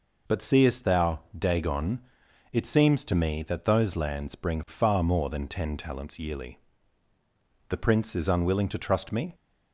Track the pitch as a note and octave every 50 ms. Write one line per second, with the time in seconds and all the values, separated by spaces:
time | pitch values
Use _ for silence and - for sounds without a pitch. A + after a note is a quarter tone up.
0 | _ _ _ _ _ _ A2 G2+ - - C#3 C3+ C3+ B2+ A#2+ - - G2 F2+ F2+
1 | E2+ E2+ E2 D2+ - _ - E2 G2 F2+ F2 F2 D#2 E2 C#2+ C#2+ D2+ F2+ A#2+ B2+
2 | - _ _ _ _ _ _ _ _ _ - B2 - - - D3+ D3 D3+ D3 C#3+
3 | - - G2 F2 E2 D#2 D2+ D#2 D#2 - F2 E2+ _ - G#2+ A2+ A2+ G2 E2+ F2
4 | D#2 D2 C#2+ C#2+ D2 C#2 - _ - F2 D#2+ D#2 D2+ - - - A#2 G#2+ G#2 F#2+
5 | E2+ E2+ F2+ E2+ D2 C2+ D2+ D2 D2 C#2+ - - D#2+ D#2 D2+ C#2+ - E2 C2+ C2+
6 | C#2+ D2 - - D#2+ D2+ D2+ C2+ B1+ B1 B1+ _ _ _ _ _ _ _ _ _
7 | _ _ _ _ _ _ _ _ _ _ _ _ _ _ F#2 - - - A2 A2
8 | A2 - - F2+ D#2 F#2+ F2+ F2 F2 F2 F#2+ G2+ G2+ F2+ - F2 - - G2 F#2
9 | - - G#2+ A2 D#3 F3+ - _ _ _ _ _ _ _